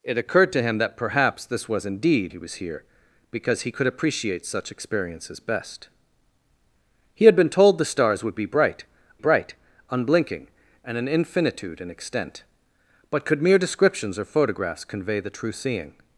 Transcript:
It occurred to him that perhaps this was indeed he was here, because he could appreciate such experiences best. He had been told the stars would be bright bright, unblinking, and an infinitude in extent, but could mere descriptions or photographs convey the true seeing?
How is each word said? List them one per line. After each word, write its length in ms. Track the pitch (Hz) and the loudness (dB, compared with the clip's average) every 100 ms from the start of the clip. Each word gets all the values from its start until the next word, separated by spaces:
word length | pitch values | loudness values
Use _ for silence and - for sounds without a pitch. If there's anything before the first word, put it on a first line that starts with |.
It 140 | 127 120 | -2 -4
occurred 340 | - 180 185 | -2 0 2
to 100 | 160 | 2
him 160 | 117 110 | 0 -2
that 180 | 110 - | -2 -4
perhaps 480 | 113 123 127 - | -4 0 0 -2
this 240 | - 117 - | -8 -8 -2
was 160 | 104 | -4
indeed 480 | 101 98 156 143 87 | -4 -2 2 2 0
he 100 | 90 | -10
was 160 | 87 | -14
here, 300 | - 90 76 _ _ _ _ _ | -10 -8 -10 _ _ _ _ _
because 320 | 113 - 117 | -6 -2 -2
he 80 | 127 | -4
could 160 | - 127 | -2 -2
appreciate 580 | - 160 - 107 90 | 0 -2 -2 -4 -6
such 260 | - 101 - | -6 -8 -8
experiences 680 | - - 107 90 80 - 78 | -16 -6 -4 -4 -8 -14 -12
best. 500 | - 110 - - - _ _ _ _ _ _ _ _ _ _ _ _ | -4 -6 -6 -18 -20 _ _ _ _ _ _ _ _ _ _ _ _
He 120 | _ | _
had 100 | 220 | 8
been 160 | 180 160 | 8 2
told 260 | - 202 170 | 6 6 6
the 80 | |
stars 380 | 147 - 117 98 | -2 2 2 2
would 120 | 113 | -4
be 100 | 98 | -4
bright 400 | 101 131 123 - - _ _ _ | -2 2 0 -2 -20 _ _ _
bright, 380 | 151 139 - - _ _ _ | 2 2 0 -20 _ _ _
unblinking, 600 | 127 120 170 147 85 - _ _ _ | -2 2 2 2 -6 -12 _ _ _
and 140 | 123 117 | -8 -6
an 100 | 127 | -2
infinitude 720 | 160 165 185 151 - 95 80 | -2 0 0 -2 -2 -12 -10
in 100 | 87 | -12
extent, 540 | - - 120 80 - _ _ _ _ _ _ _ | -12 -8 -6 -6 -12 _ _ _ _ _ _ _
but 140 | 151 | -4
could 180 | - 147 | 0 2
mere 160 | 170 190 | 4 4
descriptions 600 | 175 - 190 - 104 92 | 2 2 2 2 -6 -6
or 60 | |
photographs 600 | 98 156 135 95 90 78 | -2 0 0 0 -4 -6
convey 360 | - 104 92 104 | -8 -8 -4 -4
the 100 | 98 | -6
true 220 | - 113 | -8 -8
seeing? 420 | - 139 110 73 _ _ | -6 -6 -6 -8 _ _